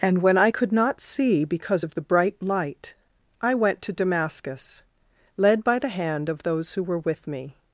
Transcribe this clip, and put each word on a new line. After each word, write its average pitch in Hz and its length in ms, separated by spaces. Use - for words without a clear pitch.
And 185 220
when 190 140
I 202 120
could 226 240
not 226 300
see 220 420
because 170 420
of 160 120
the 151 80
bright 175 360
light, 185 540
I 247 140
went 214 280
to 208 100
Damascus, 165 880
led 208 260
by 240 160
the 262 100
hand 160 400
of 156 140
those 165 300
who 190 100
were 175 160
with 160 300
me. 139 260